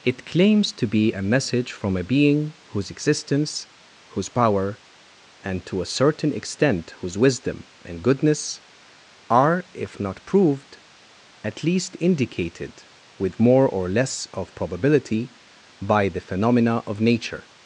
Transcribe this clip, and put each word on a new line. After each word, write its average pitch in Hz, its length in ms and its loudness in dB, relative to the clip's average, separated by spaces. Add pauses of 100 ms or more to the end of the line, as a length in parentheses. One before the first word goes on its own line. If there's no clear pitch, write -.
It - 220 -4
claims 202 480 2
to - 140 -2
be 107 260 2
a 98 80 -8
message 123 500 -2
from 95 240 -4
a 90 80 -2
Being 147 500 2 (160)
whose 101 200 -6
existence, - 760 -2 (400)
whose - 220 -6
power, 101 500 0 (640)
and 92 240 -6
to 92 140 -4
a 87 40 -4
certain 151 480 0
extent - 680 -2
whose 90 180 -8
wisdom 104 480 0 (200)
and 85 180 -12
goodness, 151 580 0 (680)
are, 151 440 2
if - 260 -10
not 98 260 -6
proved, 156 540 0 (640)
at - 200 -8
least 175 360 -2
indicated 127 840 -2 (360)
with 95 200 -4
more 127 280 6
or 92 220 -2
less 117 440 -2
of - 220 -10
probability 110 760 -2 (460)
by 101 300 2
the 90 100 -4
phenomena 117 680 2
of 101 120 -8
Nature. 113 480 0 (180)